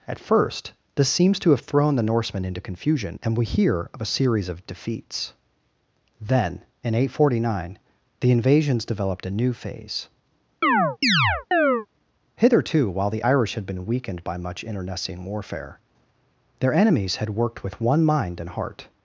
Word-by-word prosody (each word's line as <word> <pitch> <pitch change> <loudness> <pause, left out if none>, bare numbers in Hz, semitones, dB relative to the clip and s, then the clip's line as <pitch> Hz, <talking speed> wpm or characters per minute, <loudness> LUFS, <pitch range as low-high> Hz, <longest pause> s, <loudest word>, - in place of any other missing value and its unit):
At - - -7
first - - +1 0.2
this 140 - +3
seems 180 +7 +4
to 170 - +4
have 140 - +4
thrown 145 0 +2
the 120 - +1
Norsemen 110 -3 -1
into 90 -1 -6
confusion 100 - -3
and 115 0 -1
we 120 - +2
hear 115 - +1
of - - -15
a 110 - -3
series 115 -8 +1
of 90 +1 -9
defeats. - - -7 0.9
Then, 105 -6 0 0.2
in 115 -2 -1
eight 130 +2 +1
hundred - - -15
forty 125 -6 +3
nine, 95 -4 -4 0.4
the 125 - +4
invasions 130 0 +3
developed 95 -5 -4
a 95 - -5
new 120 +5 0
phase. 120 - -8 2.3
Hitherto 175 - +4
while 95 +2 -1
the 110 +1 -5
Irish 120 -3 +3
had 110 -4 -7
been 90 -1 -7
weakened 115 -8 -4
by 90 - -5
much 90 0 -8
internecine 95 -3 -6
warfare, 105 +2 -8 0.8
their 130 -1 +2
enemies 105 - +3
had 110 0 -4
worked 115 +2 -3
with 95 +4 -8
one 135 +8 +3
mind 140 - +1
and 85 +1 -8
heart. - - -8
115 Hz, 160 wpm, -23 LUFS, 95-130 Hz, 2.3 s, seems